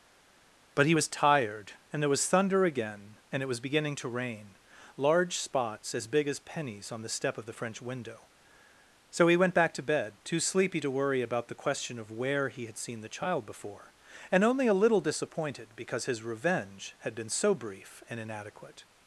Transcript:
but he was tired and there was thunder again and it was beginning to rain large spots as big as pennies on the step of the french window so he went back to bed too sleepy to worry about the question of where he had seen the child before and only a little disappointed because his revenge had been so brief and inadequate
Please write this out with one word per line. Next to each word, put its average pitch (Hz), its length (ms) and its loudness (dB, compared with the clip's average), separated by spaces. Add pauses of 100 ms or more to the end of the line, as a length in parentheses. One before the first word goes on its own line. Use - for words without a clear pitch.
(760)
but 143 120 6
he 165 80 6
was 156 160 4
tired 113 640 2 (200)
and 151 100 -2
there 147 80 2
was 139 160 2
thunder 190 380 4
again 107 540 -4 (120)
and 135 120 -2
it 135 60 -4
was 120 120 -2
beginning 147 360 0
to - 120 -8
rain 113 480 -6 (400)
large 170 400 2
spots - 580 -4
as 117 120 -4
big 147 200 2
as 139 120 -2
pennies 113 520 -10
on 113 120 -8
the 113 80 -10
step - 260 -4
of 113 80 -10
the 113 80 -10
french 113 300 -8
window 120 460 -10 (840)
so 170 180 6
he 170 80 8
went 180 160 4
back 165 220 4
to 156 80 -8
bed 131 420 0
too 165 160 -2
sleepy 185 400 2
to 143 100 -2
worry 135 300 2
about 120 280 -2
the 123 60 -10
question 131 440 -4
of 107 120 -12
where 135 380 -2
he 120 160 -8
had 110 140 -12
seen 117 240 -10
the 110 80 -14
child 170 340 -4
before 104 480 -14 (380)
and 190 120 6
only 254 240 4
a 214 80 6
little 202 280 6
disappointed 143 760 -4
because 123 300 -4
his 113 160 -2
revenge 113 800 -4
had 120 140 -8
been 113 140 -8
so 208 260 2
brief 104 540 -10
and 117 100 -8
inadequate 107 680 -12 (220)